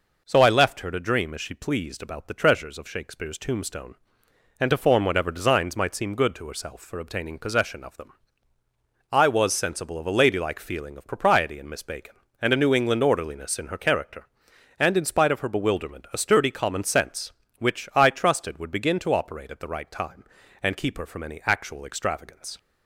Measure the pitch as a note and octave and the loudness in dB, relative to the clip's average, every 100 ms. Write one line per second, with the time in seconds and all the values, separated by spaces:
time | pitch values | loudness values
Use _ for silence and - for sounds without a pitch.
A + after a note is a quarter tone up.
0 | _ _ - C#3 B2 A#2 C#3+ - F2 F2+ | _ _ 2 6 8 8 4 2 -8 -6
1 | F2 B2 D#2+ D#2 - F#2 - C3+ D#2 - | -2 -2 -2 -8 -10 -8 -2 -2 -4 -10
2 | D2+ D2+ - - D#3+ A#2+ D#2 C#2+ D2+ F#2+ | -10 -12 -10 2 2 2 -2 -14 -10 -10
3 | D#2+ - D#2+ D2+ - A#2 - D#2 B1+ - | -10 -10 -10 -8 -4 -4 -4 -10 -14 -20
4 | _ _ _ _ _ _ C3 - D3+ A#2+ | _ _ _ _ _ _ 0 4 6 6
5 | G2 F2+ E2+ E2 G#2 B2 F2 G#2 F#2 - | 6 2 0 0 4 4 2 -2 -4 -4
6 | G2+ G#2 B2+ F2+ D#2 C#2+ D#2 - - F2 | -6 0 -2 -2 -12 -12 -12 -16 -14 -12
7 | E2 G2 D#2+ D#2 G#2+ A2+ G2+ C#2+ C2 - | -8 -8 -8 -10 -2 0 0 -8 -16 -18
8 | - _ _ _ _ _ _ _ _ _ | -20 _ _ _ _ _ _ _ _ _
9 | _ C3 D3+ A2 G#2 - F2+ E2+ E2 E2 | _ 4 4 6 2 2 -4 -6 -10 -6
10 | E2 G#2 C#3 F#2 D#2+ - - E2+ C#2+ C#2+ | -2 4 4 4 -4 -6 -8 -8 -8 -14
11 | - - G3 C#3+ D#2 D2 C#2+ D2+ - D2+ | -12 -2 2 4 2 -8 -12 -14 -10 -12
12 | - _ _ _ A#2 C3 C#3+ C3 A#2+ A2+ | -14 _ _ _ 0 4 4 4 2 2
13 | C#3+ G2 D#2 C#2 C#2 - D2+ F#2 - G#2+ | 2 2 -2 -10 -8 -8 -8 -4 0 0
14 | C#2+ - _ _ _ _ _ _ D#3 F#3+ | -2 -16 _ _ _ _ _ _ 2 2
15 | D#3 - D3+ C#3 B2 G#2 G#2 F#2 D#2 C#2 | 0 2 2 2 -2 0 2 0 -4 -12
16 | - - - G#3+ C3+ - G#2+ F#2 - C#3 | -10 -8 2 4 4 -2 -2 -2 0 0
17 | E2 - - _ _ _ A#2+ - - C#3 | 0 -8 -12 _ _ _ -2 -2 -2 4
18 | C3+ - F3 D#3+ - D#2 E2 G2+ C3+ F3 | 4 4 0 0 -6 -10 -8 -2 -2 -2
19 | E3+ A2 - D#2 C#2 - D#2 D#2+ D2+ - | 0 0 -2 -12 -12 -12 -8 -8 -10 -8
20 | E2 - _ _ _ _ G2 F#2+ C#3 - | -8 -10 _ _ _ _ -4 -2 -6 -6
21 | D#2+ - D#2 D#2 - G#2 - C#2+ C#2+ - | -10 -10 -10 -6 -2 -2 -2 -14 -12 -4
22 | G2 D#2+ - - - - _ _ | -4 -4 -12 -16 -16 -16 _ _